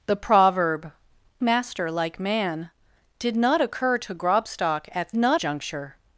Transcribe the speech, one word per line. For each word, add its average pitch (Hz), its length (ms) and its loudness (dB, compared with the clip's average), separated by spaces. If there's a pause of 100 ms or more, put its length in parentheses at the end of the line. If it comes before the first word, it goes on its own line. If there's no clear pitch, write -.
The 208 80 2
proverb" 185 760 4 (500)
Master 233 500 -2
like 165 280 -4
man" 185 500 -4 (500)
did 240 160 -2
not 262 260 2
occur 254 380 0
to 190 160 -10
Grobstock 175 800 -2
at 180 220 -6
not 254 260 2
juncture. 147 640 -6 (220)